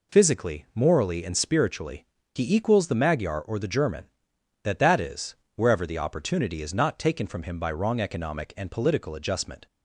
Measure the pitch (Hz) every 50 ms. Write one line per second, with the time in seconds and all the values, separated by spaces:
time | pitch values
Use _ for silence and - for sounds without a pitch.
0 | _ _ - 202 208 160 127 - - 87 76 73 - _ _ 110 127 160 180 147
1 | 107 90 85 85 85 90 90 - - _ 156 160 127 90 - - 82 73 67 -
2 | _ _ _ _ _ _ _ - 127 120 190 220 220 - 214 202 170 - 123 110
3 | 135 165 170 123 101 82 76 76 - - 110 104 104 98 87 131 147 123 82 69
4 | - _ _ _ _ _ _ _ _ _ _ _ _ 104 95 - 135 160 185 135
5 | 85 69 - - - - - _ _ _ _ - 110 123 113 85 90 76 82 80
6 | 76 76 - 78 - - 175 190 127 87 85 78 76 76 90 107 139 160 - -
7 | - 160 160 - 117 - - 92 78 92 87 85 85 82 78 80 95 110 120 120
8 | 104 90 - 90 82 78 76 76 76 - - - 98 90 - 113 120 160 160 -
9 | - - 78 78 73 98 95 - - - 67 - - _ _ _